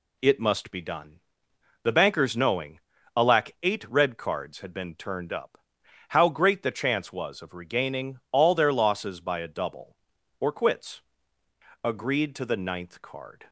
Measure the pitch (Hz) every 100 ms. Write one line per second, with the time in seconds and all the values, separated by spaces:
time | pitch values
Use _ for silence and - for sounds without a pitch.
0 | _ _ 135 135 113 101 - 92 85 80
1 | 76 78 _ _ _ _ _ _ 117 113
2 | 196 208 127 117 131 90 76 80 _ _
3 | _ - 120 113 - _ 180 214 110 127
4 | 143 117 - 76 71 - 95 90 90 80
5 | 107 92 85 90 65 _ _ _ _ -
6 | _ 151 170 139 185 202 131 - 131 104
7 | - 92 78 71 80 90 82 120 131 135
8 | 131 131 _ 135 160 165 147 131 107 101
9 | 104 87 87 85 82 78 87 64 - _
10 | _ _ _ _ 139 - 220 - - -
11 | _ _ _ _ _ _ - _ 120 107
12 | 113 143 151 135 120 110 92 90 90 -
13 | - - 58 - -